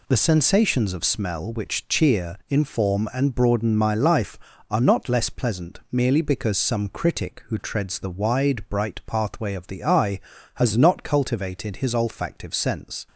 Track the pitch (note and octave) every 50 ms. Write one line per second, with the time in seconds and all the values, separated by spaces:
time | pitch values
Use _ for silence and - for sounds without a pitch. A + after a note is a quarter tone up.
0 | _ _ C3 - - - D#3 D#3 C#3+ - F#3+ G#3 A3+ - - C3 A2 F#2+ F#2 F2
1 | - - - - G2 F2+ E2+ D#2+ E2 G#2+ A2+ A2+ F#2+ - - - _ _ - -
2 | D#3+ D3+ A#2 F#2 F2 E2+ E2 - _ _ C#3+ D3 D3+ - - - G#2+ G2 G2 G2+
3 | G#2+ - - B2+ C3+ C#3+ A#2 - B2 A#2+ A#2+ A2 A2+ A2+ A2 G#2+ G#2+ G#2+ G#2+ G#2+
4 | B2+ D#3+ E3+ C3 G#2+ - - - - - - - - _ G#2 A#2 A#2+ E3 A3+ A#3+
5 | - - B2 A#2+ - - - - - A#2+ G2 F2+ F2 E2+ - - - _ - B2
6 | B2 B2+ C3+ D#3 D#3 C#3+ C#3 - - A2+ G2+ - - - A#2+ G#2 G2+ G2 - -
7 | - E3+ - - F#2+ - _ - - - A2 G#2 - - - G#2+ G2+ F#2 - -
8 | - F#2+ F2+ F#2 G#2 A2+ A#2+ C3+ C#3 C#3+ C3+ G#2+ - _ - G2+ G#2+ A2 - -
9 | _ - - A2 A2 G#2 - - A2+ G2+ G2 F#2 F2 - F#2+ F2+ G#2 C#3 F#3 E3
10 | A2+ G2+ G2+ F#2 - - - - - _ _ - B2+ A2+ G2+ A2+ C#3 F3 - -
11 | - - - D3 C3 - B2 F#2+ G2 F#2 F#2 - - G#2+ G2 - C#3 B2 A#2 A#2
12 | A#2 A2+ - - F2 E2 - _ - E2+ - - - C3+ G#2 D#2+ - - - -
13 | - _ _